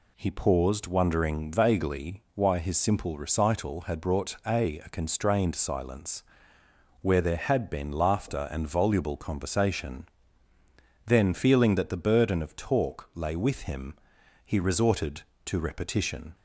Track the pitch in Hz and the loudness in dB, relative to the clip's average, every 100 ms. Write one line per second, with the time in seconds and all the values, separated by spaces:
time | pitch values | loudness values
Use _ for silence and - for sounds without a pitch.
0 | _ _ 98 - 107 87 90 104 90 92 | _ _ -6 0 4 4 4 0 -2 0
1 | 90 82 80 76 78 87 113 107 73 69 | 2 2 0 -2 -4 2 2 2 -2 -6
2 | 76 98 _ - 98 90 85 85 - 104 | -8 -12 _ 0 0 2 -2 -2 0 0
3 | 90 76 71 - 104 110 73 78 87 80 | -2 -8 -4 0 2 0 -6 -8 -8 -4
4 | 90 95 95 - - 117 101 78 - - | 0 0 -2 -8 -2 0 -2 -4 -10 -6
5 | 80 - 104 101 90 - - 69 65 65 | -6 -2 0 2 0 -2 -4 -6 -8 -12
6 | 85 - _ _ - - _ _ _ _ | -12 -14 _ _ -20 -20 _ _ _ _
7 | 95 92 85 85 - 139 101 73 73 73 | 4 4 4 -2 0 0 0 -6 -4 0
8 | 90 101 - 73 71 80 76 85 104 101 | 2 2 -2 -6 -4 -4 -2 2 2 2
9 | 73 71 - 73 - 101 101 92 67 65 | 0 -6 -6 -8 -4 0 0 -2 -8 -12
10 | - _ _ _ _ _ _ - _ _ | -16 _ _ _ _ _ _ -20 _ _
11 | - 120 95 87 131 131 120 92 87 87 | 4 4 6 4 4 6 6 4 0 -2
12 | 104 113 110 87 78 - - 127 73 - | 2 4 4 0 -4 -10 -2 0 0 -6
13 | - 85 78 82 120 135 - 69 67 - | -16 -8 -4 -2 -2 -2 -8 -8 -10 -14
14 | _ _ _ _ _ 104 90 90 117 107 | _ _ _ _ _ 0 2 2 2 2
15 | 76 71 - _ - 92 80 - 90 107 | -2 -6 -18 _ -6 -4 -4 -6 -4 -2
16 | - 65 71 - | -2 -8 -12 -18